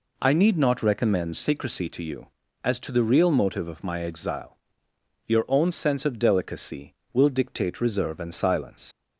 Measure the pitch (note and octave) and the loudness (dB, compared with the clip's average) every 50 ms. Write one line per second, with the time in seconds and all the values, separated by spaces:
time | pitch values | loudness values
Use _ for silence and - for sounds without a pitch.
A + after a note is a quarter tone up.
0 | _ _ _ _ - C3 D3 E3 G3 A3 G3+ E3 C#3+ B2+ B2 - - G#2+ G#2 - | _ _ _ _ 0 2 4 6 4 4 4 4 2 2 2 2 2 2 2 2
1 | A#2+ A2 G2+ F2+ E2+ E2+ E2 - - - D3+ - - A#2+ - - F2+ E2 - - | 2 2 2 2 0 -2 -4 -4 -2 -2 -2 -2 -4 -8 -4 -4 -6 -6 -6 -8
2 | E2 D#2+ D2+ A#1 A#1+ _ _ _ _ _ _ _ - A#2+ B2 - - - B2+ B2 | -6 -6 -8 -10 -12 _ _ _ _ _ _ _ -4 -2 -2 -2 -6 0 0 0
3 | A#2 A2 B2 D3+ F3 F3 D#3 B2 G#2 F#2+ - G2+ E2+ E2+ D#2+ - - F#2 E2+ E2+ | 2 4 4 4 4 4 4 2 2 2 0 -4 -6 -6 -8 -8 -6 -6 -4 -4
4 | E2+ E2+ E2 - - F2+ D2+ C#2 A1+ - _ _ _ _ _ _ _ _ _ _ | -4 -6 -6 -6 -6 -6 -6 -6 -10 -14 _ _ _ _ _ _ _ _ _ _
5 | _ _ _ _ _ - A2+ A2+ A2+ - C3+ C#3 E3 F3+ E3+ - - D#3 C#3+ C3+ | _ _ _ _ _ 0 0 0 2 2 2 2 2 2 0 0 -2 -2 -2 0
6 | - D3 B2 G#2+ A#2+ A2+ G2+ F#2 F2 - - D2 - - D#2+ C#2 C#2+ - _ _ | -2 -4 -2 2 2 4 4 2 0 -2 -8 -10 -8 -10 -10 -12 -12 -16 _ _
7 | _ _ - B2 C#3 D3 C3 C3 B2+ - _ - G#2 F2+ F2 - A#2+ A#2 G2+ G2+ | _ _ 2 4 4 4 4 0 -2 -2 _ -2 -2 -2 -2 -2 -2 0 0 0
8 | E2+ D#2+ D#2+ D#2+ E2+ E2+ E2+ - - F#2 F#2 D#2+ C#2+ - - - - - - _ | -2 -2 -4 -6 -6 -6 -4 0 2 2 2 0 -2 -8 -14 -14 -14 -14 -14 _
9 | _ _ _ | _ _ _